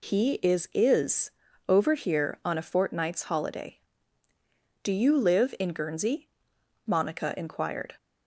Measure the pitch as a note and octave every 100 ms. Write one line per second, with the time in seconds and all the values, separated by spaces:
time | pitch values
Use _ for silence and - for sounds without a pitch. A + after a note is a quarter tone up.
0 | - G3+ B3 C#4 F3+ F3+ - - B3 G3+
1 | C3+ - - _ _ _ - F#3+ A3 D4+
2 | - D#3 D3 - F3+ E3 - F3+ F#3+ E3+
3 | E3 F3 - D#3+ - - - _ _ _
4 | _ _ _ _ _ _ _ _ G#3 F#3+
5 | B3+ D4+ G3 F3+ C4 - F3+ E3+ D#3 D#3+
6 | G#3 C#4+ _ _ _ _ _ _ - E3+
7 | D#3 E3 D3+ - E3 - D#3 - - -
8 | _ _